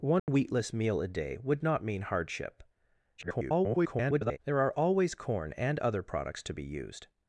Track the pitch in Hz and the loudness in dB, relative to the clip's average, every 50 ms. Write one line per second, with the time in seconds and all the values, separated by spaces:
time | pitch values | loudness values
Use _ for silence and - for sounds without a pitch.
0 | - 135 160 185 - - 139 139 127 - - 123 110 - - 113 110 110 104 76 | 2 4 2 2 2 4 4 4 4 4 0 0 0 0 -2 0 2 2 2 2
1 | 82 92 90 82 76 69 67 - 123 131 147 147 160 160 156 - - 110 104 95 | 0 0 -2 -4 -4 -4 -6 -6 -2 -2 -2 0 2 0 0 0 0 -2 -2 -2
2 | 101 - 101 90 82 - - - - - - _ - _ _ _ _ _ _ _ | -2 0 0 0 0 -2 -4 -6 -6 -8 -8 _ -20 _ _ _ _ _ _ _
3 | _ _ _ - - - - 123 - - 151 175 190 202 - 175 170 - - 117 | _ _ _ -10 -8 -4 -2 -2 0 2 2 2 2 2 4 2 2 2 2 0
4 | 120 139 139 147 156 - - - _ 143 147 139 135 139 - 147 156 180 190 190 | 2 2 2 2 2 0 -2 -2 _ 0 2 4 2 2 2 2 2 4 4 2
5 | 190 165 - - - - 113 92 78 78 - - 120 131 151 - - 120 107 98 | 2 0 -2 -6 -4 -2 -2 -2 -2 -4 -4 -2 0 0 0 2 0 0 0 0
6 | - - - 76 71 69 - - - - 80 76 71 69 73 71 60 50 50 - | -4 -2 -4 -4 -4 -4 -8 -8 -8 -8 -6 -6 -6 -6 -6 -6 -6 -8 -10 -14
7 | - _ _ _ _ | -18 _ _ _ _